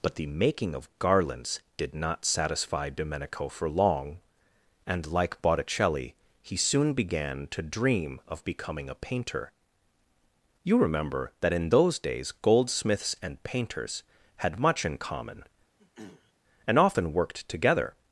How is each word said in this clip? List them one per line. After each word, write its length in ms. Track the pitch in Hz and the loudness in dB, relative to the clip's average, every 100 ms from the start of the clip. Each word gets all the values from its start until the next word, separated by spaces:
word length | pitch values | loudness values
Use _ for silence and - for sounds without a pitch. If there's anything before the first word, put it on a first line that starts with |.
But 140 | - | -2
the 120 | - 76 | -2 -6
making 480 | 76 123 - 101 | 2 2 2 -4
of 140 | 69 - _ | -6 -10 _
garlands 640 | 90 95 78 64 71 - _ - | 4 4 4 -4 -8 -10 _ -6
did 160 | 73 | -6
not 320 | 76 80 82 | -2 -4 -2
satisfy 640 | - - 78 78 - 78 71 | -2 0 0 -2 -4 -4 -4
Domenico 600 | 71 78 73 69 - 71 | -6 -6 -6 -8 -8 -8
for 200 | - 82 | -4 -2
long, 480 | 78 98 73 71 87 _ _ _ _ _ _ - | 2 2 2 -4 -12 _ _ _ _ _ _ -4
and 180 | 90 | -4
like 360 | 76 85 87 - | 0 0 0 2
Botticelli 760 | 82 78 - - 98 73 64 _ _ _ | 2 2 -2 0 0 0 -6 _ _ _
he 160 | - 98 | -10 -2
soon 360 | - 139 151 | 2 4 2
began 540 | 131 90 82 73 67 71 | 0 -2 -2 -2 -6 -8
to 100 | - | -8
dream 580 | 78 107 127 110 73 65 - | -6 -2 0 0 -2 -10 -10
of 160 | 87 | -8
becoming 460 | - 82 - 76 67 | -6 -6 -6 -8 -8
a 60 | |
painter. 560 | 65 - 123 120 62 58 _ _ _ _ _ _ _ _ _ _ _ | -10 -6 -6 -4 -8 -10 _ _ _ _ _ _ _ _ _ _ _
You 140 | 175 240 | 2 4
remember 540 | 98 78 76 67 65 _ | 4 2 0 -2 -4 _
that 120 | 87 | 0
in 160 | 87 82 | 2 6
those 320 | 120 180 - | 6 6 2
days 320 | 73 62 - | -4 -4 -8
goldsmiths 880 | - 110 113 123 - 110 101 - - | 0 6 6 6 -2 0 0 -2 -6
and 220 | 92 69 | -8 -10
painters 600 | - 127 117 - 57 - _ _ _ - | -6 -4 -4 -6 -8 -10 _ _ _ -2
had 220 | 90 87 | -2 2
much 260 | 151 156 101 | 0 2 -2
in 120 | 69 | -4
common, 460 | - - 117 - - _ _ _ _ - 107 - _ _ _ _ - | -6 -8 -8 -14 -20 _ _ _ _ -20 -20 -20 _ _ _ _ 2
and 100 | 120 | 4
often 360 | 190 - 85 | 6 4 2
worked 340 | 80 82 - - | 0 0 -4 -10
together. 480 | 82 120 165 62 _ _ | 2 2 4 0 _ _